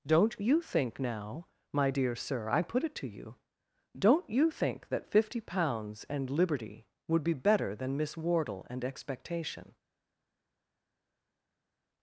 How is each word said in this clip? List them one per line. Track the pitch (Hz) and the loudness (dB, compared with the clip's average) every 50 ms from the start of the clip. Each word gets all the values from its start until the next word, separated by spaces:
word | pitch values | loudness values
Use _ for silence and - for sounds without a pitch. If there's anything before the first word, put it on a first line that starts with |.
| _ | _
'Don't | 139 156 160 202 226 - - | 4 6 6 6 4 2 -2
you | 202 226 285 339 | 2 2 2 2
think | 339 - - 165 131 117 - - | 2 0 0 0 0 0 -2 -2
now, | 135 123 117 107 104 107 113 160 175 _ _ _ _ _ | -2 -2 -2 -4 -6 -6 -8 -8 -10 _ _ _ _ _
my | - 143 139 135 | 0 2 2 2
dear | 131 139 131 123 120 | 2 2 0 0 0
Sir, | - - - 139 120 107 110 | -4 -4 -4 -4 -4 0 0
I | 113 151 | 0 0
put | 175 - - 254 302 | 0 0 -2 -2 -2
it | 320 - | -2 -6
to | - - | -6 -8
you | 117 98 - - - 123 _ _ _ _ _ _ _ _ _ _ _ _ | -8 -8 -10 -12 -14 -14 _ _ _ _ _ _ _ _ _ _ _ _
don't | - - 202 277 349 - - | 4 6 6 6 6 2 -2
you | 208 254 311 330 | 0 2 2 2
think | - - 175 131 113 - - | 2 0 -2 -2 -2 -4 -4
that | _ 131 - - - | _ -4 -4 -4 2
fifty | - 208 220 - - 233 | 2 2 2 2 -6 -8
pounds | - - 180 190 170 147 120 110 107 104 107 - - | -8 -4 -2 0 0 0 0 -2 -4 -6 -10 -12 -8
and | - 151 143 135 127 | -6 -4 -4 -2 -2
liberty | 139 151 180 165 156 117 113 107 107 - - _ _ _ _ - | 2 0 2 2 0 -4 -4 -10 -12 -16 -20 _ _ _ _ 0
would | 160 165 139 | 0 2 2
be | 170 160 | 0 -2
better | 131 - 202 214 202 123 98 104 | 2 2 2 4 4 2 -2 -2
than | 110 131 131 139 | -4 -4 -2 0
Miss | 143 156 139 - | -2 -2 -4 -4
Wardle | 165 156 170 175 165 147 113 101 95 - - | -4 -2 0 0 0 0 -2 -6 -8 -8 -8
and | 123 127 120 | -6 -4 -4
expectation? | 131 135 - - - 135 131 _ - 170 170 160 - - - - - - _ _ _ _ _ _ _ _ _ _ _ _ _ _ _ _ _ _ _ _ _ _ _ _ _ _ _ _ _ _ _ _ _ _ _ _ _ _ _ _ _ _ _ _ _ | -4 -6 -6 -8 -8 -8 -8 _ -6 -6 -4 -4 -6 -8 -10 -14 -16 -20 _ _ _ _ _ _ _ _ _ _ _ _ _ _ _ _ _ _ _ _ _ _ _ _ _ _ _ _ _ _ _ _ _ _ _ _ _ _ _ _ _ _ _ _ _